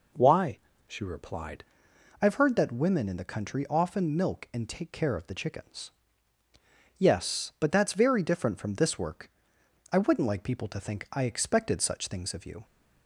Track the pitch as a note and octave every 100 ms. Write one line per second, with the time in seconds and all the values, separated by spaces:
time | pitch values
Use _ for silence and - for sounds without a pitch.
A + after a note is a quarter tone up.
0 | _ - B2+ F3 F3 - _ _ _ -
1 | F#2+ D2+ - F2 D#2 D#2 - _ _ _
2 | - - G#3 G3 C#4+ A3+ D3 A#2+ E3+ F3+
3 | G2+ F2+ F2+ A2 G2+ C3 C#3+ D3+ F3+ G#3
4 | E3+ D#3 F3 G2 - A#2+ A2 - - -
5 | D#3 F2 - F#2+ D#3+ - - - - _
6 | _ _ _ _ _ _ _ _ _ _
7 | F3+ F#2 - - - _ D3+ F#3+ G#3 F#3
8 | B3 A#3+ E3 F3 A#2+ F#2+ G#2 G2 C#3 -
9 | E2 - - _ _ _ _ _ _ F#3
10 | G#3+ C4 B2 G2+ - B2 G#2+ G2+ - G#2
11 | - C#3 B2+ - - A3+ A3+ F2 - -
12 | - F#2+ F2+ F2 - - - _ _ _